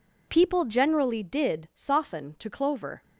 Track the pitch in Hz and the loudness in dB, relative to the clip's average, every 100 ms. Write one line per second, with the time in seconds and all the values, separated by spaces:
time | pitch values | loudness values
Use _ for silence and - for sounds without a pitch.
0 | _ _ _ 320 359 359 262 226 285 311 | _ _ _ 4 4 2 0 2 2 2
1 | 262 226 180 277 269 160 156 - - 285 | 0 -2 -4 0 0 -2 -8 -14 0 0
2 | 302 156 143 156 214 - 277 269 143 147 | 0 -10 -10 -12 -12 -4 -4 -2 -8 -12
3 | _ | _